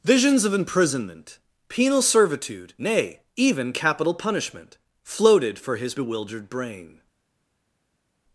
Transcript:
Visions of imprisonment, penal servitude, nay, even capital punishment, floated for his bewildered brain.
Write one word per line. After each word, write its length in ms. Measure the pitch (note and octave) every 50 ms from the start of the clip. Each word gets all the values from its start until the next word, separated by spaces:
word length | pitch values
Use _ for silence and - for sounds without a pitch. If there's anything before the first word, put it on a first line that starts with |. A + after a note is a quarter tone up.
| _
Visions 420 | F#3 C4 C4 B3 C#4+ C#4 B3+ G3+
of 80 | G#3+ G3
imprisonment, 840 | G3 E3+ - - F#3 F3+ D3 C3 C3 G#2+ F#2 E2 D#2+ - - - _ _ _ _ _ _ _
penal 320 | - - B3+ C4+ C#4 C4+
servitude, 720 | A#3+ - - A3 G#3 F3 C#3+ C#3 - - G#2+ F#2 F2+ F2+ _ -
nay, 400 | C3+ G3+ A3+ F#3+ A#2 F2 D#2 _ _ _ _
even 360 | - B3+ C4+ G3 C3+ B2 B2+
capital 440 | B2+ - D#3+ D#3 D3+ - D#3 E3 F3
punishment, 600 | - - G#3+ G#3 D#3+ - - - F2 E2 _ - _ _ _ _ _ _
floated 560 | - - - G#3 A3 G#3+ F#3+ C3 A2 G2+ -
for 160 | - C3+ B2
his 180 | G#2 B2 B2
bewildered 580 | - C#3+ C3+ A#2 A2+ A2 G#2+ G2+ A2 A2+ G2+ G2+
brain. 520 | A#2+ B2+ B2+ A#2 G#2+ F#2 E2+ D#2+ D#2 D#2+ _ _ _ _ _ _ _ _ _ _ _ _ _ _ _ _ _ _ _ _ _ _ _ _ _ _